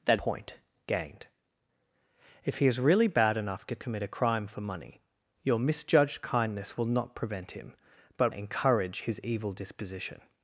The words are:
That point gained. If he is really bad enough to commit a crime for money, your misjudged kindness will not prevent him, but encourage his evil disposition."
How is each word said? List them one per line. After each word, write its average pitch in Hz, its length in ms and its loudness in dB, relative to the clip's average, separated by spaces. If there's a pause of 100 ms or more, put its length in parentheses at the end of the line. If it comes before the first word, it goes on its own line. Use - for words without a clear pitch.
That 113 160 4
point 104 400 -4 (320)
gained. 82 400 -6 (1160)
If - 140 -2
he 139 80 6
is 123 120 4
really 180 280 6
bad 110 300 4
enough 104 300 -4
to 120 80 -6
commit 107 280 -4
a 101 40 -2
crime 113 400 0
for - 140 -10
money, 95 400 -8 (420)
your 120 160 2
misjudged 143 640 2
kindness 110 560 -2
will 120 80 0
not 120 300 0
prevent 104 380 -6
him, - 220 -12 (420)
but 120 180 2
encourage 104 720 0
his 110 200 -4
evil 110 320 -4
disposition." 95 680 -10 (240)